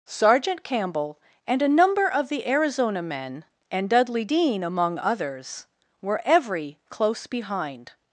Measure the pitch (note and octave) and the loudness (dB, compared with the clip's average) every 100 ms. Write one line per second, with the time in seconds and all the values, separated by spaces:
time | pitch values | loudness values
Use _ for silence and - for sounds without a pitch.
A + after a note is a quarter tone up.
0 | - - A3 B3+ D#4 F4 - A#3+ F#3 D#3 | -14 4 6 6 2 -6 -4 -4 -2 -4
1 | D3 D3+ _ _ - B3+ C#4+ D4 F#4+ G4 | -6 -10 _ _ -4 0 4 6 6 4
2 | G4 C#4 C4 D4 - C#4 D#4 C4 A#3 F#3+ | 0 0 -2 -4 0 0 0 0 -2 -2
3 | E3+ C#3 C3 C3+ - _ _ F#3 F#3+ A#3 | -6 -6 -8 -12 -16 _ _ -4 2 2
4 | B3 A#3 G#3+ D#4 D#4+ G3+ F3 F3+ E3+ F3 | 2 -2 0 2 2 0 -2 0 0 0
5 | G3 A3+ D3 C3 C3 - - _ _ _ | -2 -2 -6 -8 -14 -16 -18 _ _ _
6 | F#3+ G#3 - E4 B3 F3+ D3 D3+ _ - | -4 -4 4 2 4 -6 -6 -12 _ -2
7 | G#3+ A3+ - B3 G3+ G3 D3+ B2+ A#2+ _ | -2 -2 -6 -8 -4 -6 -6 -8 -18 _
8 | _ | _